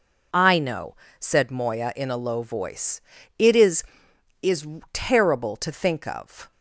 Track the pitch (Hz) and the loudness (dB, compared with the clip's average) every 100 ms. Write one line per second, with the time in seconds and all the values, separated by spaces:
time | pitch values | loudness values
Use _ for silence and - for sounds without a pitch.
0 | _ _ _ 180 185 175 135 101 82 _ | _ _ _ 4 4 4 0 -6 -10 _
1 | - _ - 156 123 127 120 113 120 - | -20 _ 0 0 0 -2 -4 -2 -6 -6
2 | 135 123 120 117 113 110 87 - - - | -6 -4 -4 -6 -6 -8 -8 -8 -10 -10
3 | _ - - - 220 226 202 160 - _ | _ -20 -20 2 4 6 6 4 -10 _
4 | _ _ _ _ 180 170 151 156 - - | _ _ _ _ -4 -4 -6 -16 -12 -10
5 | - 240 190 131 117 104 - - 190 160 | 0 4 4 0 -4 -6 -10 -4 -4 -2
6 | - 58 - - - _ | -8 -12 -14 -20 -20 _